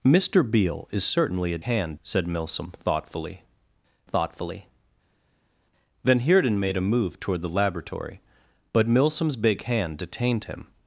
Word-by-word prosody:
"Mister 180 +7 +6
Beale 110 - 0
is - - 0
certainly 90 -1 +1
a 85 - -4
hand," 100 -11 -2
said 95 -4 0
Milsom 85 -2 -4
thoughtfully - - -4 0.7
thoughtfully. - - -4 1.4
Van 130 -1 +5
Heerden 130 - +4
made 95 -1 0
a 95 - -1
move 105 0 0
toward 90 -4 -2
the 90 - -4
laboratory, 95 -2 -3 0.5
but 115 0 +4
Milsom's 150 +3 +3
big 110 -2 +1
hand 100 -11 -2
detained 115 +5 -2
him. - - -11
105 Hz, 135 wpm, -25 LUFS, 90-125 Hz, 1.4 s, Mister